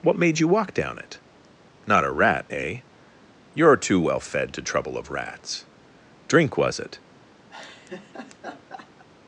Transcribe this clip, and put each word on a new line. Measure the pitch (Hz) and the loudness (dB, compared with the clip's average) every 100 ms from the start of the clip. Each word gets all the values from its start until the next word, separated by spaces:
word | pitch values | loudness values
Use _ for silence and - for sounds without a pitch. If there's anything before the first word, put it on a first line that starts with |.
What | 170 175 | 2 2
made | 175 160 | 2 2
you | 160 | 2
walk | 208 202 | 2 0
down | - 71 57 | -4 -4 -8
it? | - - - - - - - _ | -16 -20 -20 -20 -20 -20 -20 _
Not | - 98 | 2 2
a | 69 | 2
rat, | 73 107 71 - | 2 2 2 -4
eh? | 71 69 123 - - - - - - - | -8 -8 -10 -14 -20 -20 -20 -20 -20 -12
You're | 143 160 117 | 4 6 6
too | - 95 | 4 2
well | 76 65 | 2 -2
fed | - 73 65 | -4 -4 -4
to | - | -6
trouble | - 69 69 62 | -4 -4 -4 -10
of | - | -8
rats. | 69 58 - - - - - - - - - - | -8 -8 -12 -12 -14 -14 -20 -20 -20 -20 -20 2
Drink | 156 135 - | 4 4 0
was | 65 - | -2 -2
it. | - - - - - - - - - - - 185 - - 220 - - - - - - - - - | -12 -16 -20 -20 -20 -20 -20 -20 -20 -20 -18 -18 -18 -20 -20 -18 -18 -18 -20 -20 -20 -20 -20 -20